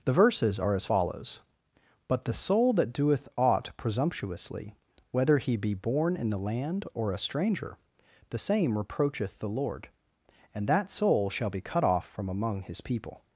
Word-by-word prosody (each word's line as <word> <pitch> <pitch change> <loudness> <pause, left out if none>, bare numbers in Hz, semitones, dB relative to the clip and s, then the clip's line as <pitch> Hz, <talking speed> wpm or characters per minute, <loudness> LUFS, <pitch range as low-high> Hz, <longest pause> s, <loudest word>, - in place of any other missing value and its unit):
The 130 - +2
verses 125 - +5
are 100 +2 +1
as 95 -1 0
follows, - - -1 0.7
"But - - -1
the - - -2
soul 230 +6 +4
that 115 - +2
doeth 145 0 +2
aught 125 +1 +2
presumptuously, 115 - -3 0.3
whether 130 +4 +4
he 125 -2 0
be 105 -1 -2
born 145 - 0
in 115 -9 -2
the 105 - -1
land 130 - -3
or 110 -3 -1
a 90 - -3
stranger, 190 +8 -1 0.5
the - - -4
same 180 - +2
reproacheth 105 -1 -2
the 110 - -5
Lord; 135 +7 -4 0.6
and 105 -1 -4
that 195 -1 +2
soul 100 - +3
shall 105 0 -2
be 95 0 -6
cut 170 +9 0
off 90 -1 +2
from 100 -3 -7
among 100 +1 -2
his 85 -2 -5
people. 120 -4 -6
115 Hz, 170 wpm, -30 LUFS, 100-150 Hz, 0.7 s, verses